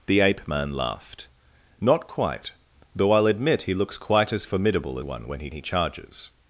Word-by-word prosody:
The 100 +1 +5
ape 100 0 +3
man 70 -2 -2
laughed. 65 -3 -6 0.5
"Not - - +3
quite, - - -4 0.4
though 100 +1 +3
I'll 110 0 +6
admit 120 +9 +2
he 95 - -1
looks 100 +2 -2
quite 105 0 +2
as 105 - -2
formidable 95 -10 -1
one 65 -3 -10
when 70 +1 -8
he 70 -2 -9
he - - -11
charges." - - -3
95 Hz, 175 wpm, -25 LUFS, 70-105 Hz, 0.5 s, I'll